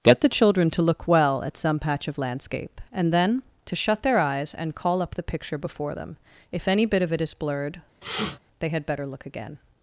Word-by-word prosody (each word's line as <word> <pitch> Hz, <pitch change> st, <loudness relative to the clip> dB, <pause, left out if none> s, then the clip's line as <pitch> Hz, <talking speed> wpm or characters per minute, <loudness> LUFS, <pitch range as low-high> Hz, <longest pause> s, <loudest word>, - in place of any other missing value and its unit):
Get -, -, +9 dB
the 290 Hz, -, +6 dB
children 200 Hz, -10 st, +5 dB
to 175 Hz, -, +1 dB
look 165 Hz, -1 st, +1 dB
well 155 Hz, -5 st, +5 dB
at -, -, -6 dB
some 155 Hz, -2 st, +1 dB
patch 150 Hz, -1 st, -2 dB
of 150 Hz, -, -6 dB
landscape, 130 Hz, -1 st, -6 dB
and 170 Hz, -3 st, 0 dB
then 200 Hz, +10 st, +3 dB, 0.2 s
to -, -, -4 dB
shut 215 Hz, +4 st, +2 dB
their 260 Hz, -3 st, +4 dB
eyes 145 Hz, -5 st, +1 dB
and 160 Hz, -1 st, -5 dB
call 175 Hz, +3 st, 0 dB
up 175 Hz, -3 st, -4 dB
the 180 Hz, -, -5 dB
picture 160 Hz, -2 st, -6 dB
before 145 Hz, +1 st, -6 dB
them; 165 Hz, -, -11 dB, 0.4 s
if 180 Hz, +2 st, -3 dB
any 205 Hz, +4 st, +5 dB
bit 195 Hz, -4 st, +2 dB
of 175 Hz, -, 0 dB
it 165 Hz, 0 st, -1 dB
is 160 Hz, -, -2 dB
blurred, 145 Hz, +2 st, -5 dB, 0.8 s
they 165 Hz, -, -2 dB
had 160 Hz, -2 st, -3 dB
better 145 Hz, -2 st, -4 dB
look 135 Hz, 0 st, -11 dB
again. -, -, -11 dB
165 Hz, 220 wpm, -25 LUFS, 145-180 Hz, 0.8 s, Get